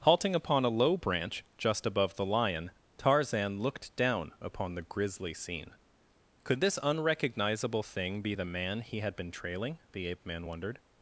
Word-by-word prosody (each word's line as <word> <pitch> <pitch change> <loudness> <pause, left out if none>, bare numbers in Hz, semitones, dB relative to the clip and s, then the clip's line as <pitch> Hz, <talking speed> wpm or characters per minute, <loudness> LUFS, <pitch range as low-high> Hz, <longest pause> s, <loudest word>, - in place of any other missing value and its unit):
Halting 175 +5 +7
upon 145 -5 +4
a - - +6
low 120 +11 +5
branch 90 - -1 0.2
just - - +2
above 100 -3 +2
the 100 - -1
lion 95 -5 +1 0.3
Tarzan 115 -8 +3
looked 135 +6 -4
down 125 -2 +2
upon 90 -2 -5
the 85 - -5
grisly 95 +1 -3
scene. 80 0 -7 0.7
Could 130 - +1
this 195 0 +4
unrecognizable 125 -8 +2
thing 100 -1 -4
be 105 -1 0
the 95 -3 -2
man 90 +4 -2
he 110 -1 -6
had 105 -1 -2
been 90 -3 -7
trailing? 95 - -5
The 95 -3 -5
ape 90 - -7
man 85 0 -6
wondered. 90 +9 -7
105 Hz, 170 wpm, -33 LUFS, 90-125 Hz, 0.7 s, Halting